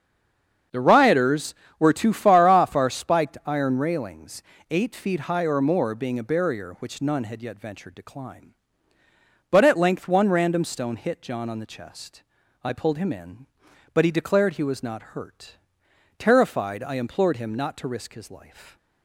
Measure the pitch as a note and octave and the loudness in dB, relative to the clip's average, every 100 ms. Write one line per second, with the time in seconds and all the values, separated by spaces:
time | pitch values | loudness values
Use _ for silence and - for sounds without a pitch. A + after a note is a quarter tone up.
0 | _ _ _ _ _ _ _ B2 C3+ B3 | _ _ _ _ _ _ _ 0 6 8
1 | C4 C#3+ B2+ D3+ - - _ _ D#3+ D#3 | 8 4 2 0 -6 -16 _ _ 2 4
2 | A3+ G3 G#3 F3+ F3 F#3 D#3 D3 C3 - | 0 4 6 8 8 6 4 0 -2 -4
3 | - E3+ D3+ - - D3 C3+ B2+ D3+ E3+ | -2 0 0 -8 -6 -4 -2 -2 -2 -4
4 | G#2+ D#2 D#2+ - _ _ _ E3 A#3 - | -8 -14 -18 -20 _ _ _ -4 -4 -6
5 | G3 F3 C#3 F3 E3 C#3+ C#3 F3+ A#2 A2 | -6 -4 -4 -4 0 0 0 0 -2 -4
6 | C3 B2 A2+ D#3+ F3+ A2+ F2+ F#2 B2 - | -6 -6 -4 -2 -2 -6 -10 -14 -14 -6
7 | C#3+ D3 G#2+ A2+ A#2 G2+ A2 F#2+ F#2 F2 | -4 -4 -6 -10 -14 -12 -14 -14 -18 -20
8 | - C#3+ B2+ F#2+ - _ _ _ _ _ | -20 -16 -16 -18 -20 _ _ _ _ _
9 | _ _ _ _ _ F3+ C#4+ E3+ F3 F#3 | _ _ _ _ _ 6 6 4 0 0
10 | - F#3 G#3 F3 E3+ E3+ E3 - A#2+ A2+ | 0 2 2 2 0 -2 -4 -6 -8 -6
11 | F3 - - A#2+ A#2 A2 G#2+ - D#2+ - | -8 -10 -10 -8 -8 -10 -12 -16 -18 -18
12 | - _ _ _ _ _ B2+ B2+ D#3+ D3 | -20 _ _ _ _ _ -10 -4 -4 -2
13 | G3 G2+ E2+ G#2 C3+ _ _ _ _ - | -6 -6 -12 -20 -20 _ _ _ _ 0
14 | E3 D#3+ - G3+ G3+ D#3+ C#3+ C3 B2 A2 | 2 0 0 0 0 -2 -6 -6 -8 -10
15 | - D3 F2+ _ - _ _ _ _ _ | -12 -14 -14 _ -20 _ _ _ _ _
16 | _ _ - B3+ G#3+ C3+ G2+ G#2 C3+ C3 | _ _ 4 4 4 -2 -6 -8 -8 -6
17 | A#2+ - F#3+ A#2 A2+ A2 D3 - C#3 A#2 | -6 0 0 0 -6 -6 -8 -8 -10 -10
18 | - A#2 - E2+ E2 - - _ _ _ | -12 -18 -20 -20 -20 -20 -20 _ _ _